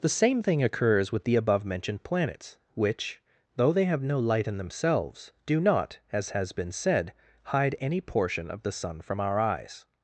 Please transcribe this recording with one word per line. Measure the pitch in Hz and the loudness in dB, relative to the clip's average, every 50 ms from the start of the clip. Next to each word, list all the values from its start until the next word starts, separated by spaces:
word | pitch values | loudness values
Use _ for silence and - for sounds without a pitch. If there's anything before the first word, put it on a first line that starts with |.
The | - 165 | 0 -2
same | - - 214 247 269 247 | 2 4 4 4 4 2
thing | 214 202 170 147 131 | 2 2 2 4 2
occurs | 113 - - 127 113 107 98 98 - | 2 2 2 4 4 6 4 4 2
with | - 104 _ | -2 -2 _
the | 120 120 | 2 2
above | 117 110 110 101 101 101 | 2 4 4 2 2 2
mentioned | 98 92 90 - - 104 101 _ | -2 -6 -4 -4 -6 -8 -8 _
planets, | - 175 180 165 113 76 - - - - _ _ _ _ | -4 -2 0 0 -2 -4 -8 -18 -20 -20 _ _ _ _
which, | 110 107 101 113 - - - - _ _ _ _ _ _ _ _ | 0 0 0 0 -2 -6 -10 -10 _ _ _ _ _ _ _ _
though | 123 120 143 | 2 2 2
they | 170 190 190 | 4 2 2
have | 185 170 139 | 2 0 0
no | 135 135 147 135 | 0 0 0 0
light | 117 113 113 113 107 | 2 2 2 2 0
in | 110 104 | -2 -4
themselves, | 98 92 85 - - - 165 160 113 80 67 - - - - _ _ _ | -6 -6 -8 -6 -2 0 2 2 2 0 -4 -10 -16 -20 -20 _ _ _
do | - 151 160 | 0 0 2
not, | 170 208 175 101 80 - - - _ _ | 4 2 2 2 0 -4 -10 -20 _ _
as | - 104 98 - | -4 -4 -4 -2
has | - 104 95 92 - | -4 -4 -4 -4 -4
been | - 90 87 | -6 -6 -6
said, | 90 - - 190 170 107 85 85 - _ _ _ _ _ _ | -6 -4 0 0 0 0 0 -4 -10 _ _ _ _ _ _
hide | - - 139 139 139 - - | -2 -2 0 0 0 -2 -4
any | 135 135 165 190 | -4 -4 -4 -4
portion | - - - 117 95 90 - - 82 82 | -6 -2 0 0 0 0 -2 -6 -6 -8
of | 87 110 | -10 -6
the | - 104 | -6 -6
sun | - - - 87 80 80 | -6 -4 -8 -8 -8 -10
from | - - 101 101 | -8 -6 -4 -2
our | 101 98 101 104 | -2 0 0 0
eyes. | 113 110 95 65 55 - - - _ _ _ _ | 0 0 0 -4 -6 -16 -18 -20 _ _ _ _